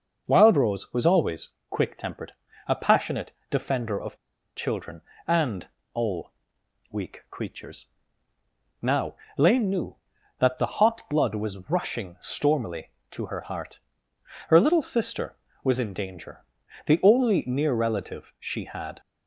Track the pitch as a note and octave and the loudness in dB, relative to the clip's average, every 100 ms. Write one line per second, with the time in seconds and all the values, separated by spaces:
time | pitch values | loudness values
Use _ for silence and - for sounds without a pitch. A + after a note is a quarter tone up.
0 | _ _ - C#3 A3 D#3+ A2+ G2 - B2 | _ _ 2 6 8 6 2 0 -4 0
1 | C#3 F#3 G2+ E2 - _ _ - B2+ - | 4 4 2 -4 -10 _ _ -2 -2 -2
2 | F#2+ - - _ _ - - C3 - G#3+ | -10 -8 -12 _ _ -16 -4 -2 4 2
3 | - B2 - _ _ C#3 - B2+ A2+ G2+ | 2 -6 -6 _ _ -4 -2 -4 -2 -4
4 | G#2+ - _ _ _ - - G#2 - E2+ | -6 -12 _ _ _ -6 -4 -4 -6 -14
5 | _ - - E3+ C3+ G2 - _ _ A#2 | _ -12 -2 0 0 -4 -10 _ _ -2
6 | A2+ F2+ - _ _ _ _ _ _ G#2+ | -2 -2 -8 _ _ _ _ _ _ -6
7 | F#2 - _ - A2 - - - - _ | -6 -10 _ -8 -8 -8 -14 -14 -18 _
8 | _ _ _ _ _ _ _ _ A#2+ C#3 | _ _ _ _ _ _ _ _ -2 -2
9 | E2+ - - - D#3+ B3+ G3+ F#3+ F#2 - | -2 -10 -12 2 4 4 0 -2 -4 -10
10 | _ _ _ _ B2+ - A#2 - A3 A3+ | _ _ _ _ 0 2 -4 2 2 2
11 | - D3+ B2 G#2 G#2+ G2 F#2 E3+ - - | -4 0 0 0 -4 -6 -4 -4 -2 -8
12 | F#2 F2 - - C#3+ D3+ G2+ E2+ - _ | -8 -10 -6 0 2 2 -2 -6 -10 _
13 | _ - G#2+ F#2 - F2+ E2 - _ _ | _ -8 -6 -6 -6 -8 -8 -14 _ _
14 | _ _ _ - - E3 B3+ E4+ - - | _ _ _ -20 4 6 6 2 2 -2
15 | - - D#2 _ _ _ C3+ A#2+ A2 F#2+ | -2 -4 -6 _ _ _ 0 0 -2 -4
16 | F#2+ F2+ - - _ _ _ - - E3 | -6 -8 -14 -16 _ _ _ -12 0 4
17 | G3 B3 B3 F#3+ - C3 D3+ A#2 A2+ A2+ | 6 4 4 2 0 0 0 2 0 0
18 | - D#2 - _ - A#2 G2 F2+ D#2+ D#2+ | -4 -12 -12 _ -8 -6 -6 -8 -8 -10
19 | _ _ | _ _